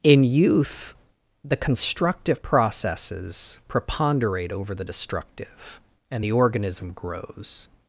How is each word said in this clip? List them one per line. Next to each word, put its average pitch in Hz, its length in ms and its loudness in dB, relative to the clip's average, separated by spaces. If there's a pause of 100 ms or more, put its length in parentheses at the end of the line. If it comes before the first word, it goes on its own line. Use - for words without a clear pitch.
In 143 200 8
youth 143 720 2 (480)
the 143 140 -2
constructive - 840 0
processes 92 1300 0
preponderate 117 880 -2
over 98 200 -6
the 92 120 -6
destructive - 1000 -10 (300)
and 117 120 -4
the 104 120 -2
organism 107 580 0
grows. - 760 -10 (200)